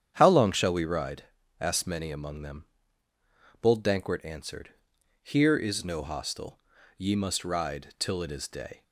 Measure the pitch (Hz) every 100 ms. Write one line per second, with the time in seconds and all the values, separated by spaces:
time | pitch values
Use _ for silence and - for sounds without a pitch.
0 | _ - 165 170 104 - 98 87 80 85
1 | 69 71 - _ _ _ 85 - - 82
2 | 80 73 73 73 73 76 - _ _ _
3 | _ _ _ _ - _ 113 113 104 98
4 | - 90 80 78 - - - _ _ _
5 | _ _ - 143 151 147 107 98 87 80
6 | 71 73 - - - _ _ _ - _
7 | 95 101 98 - 90 87 78 71 - -
8 | - 92 82 71 - 69 62 - _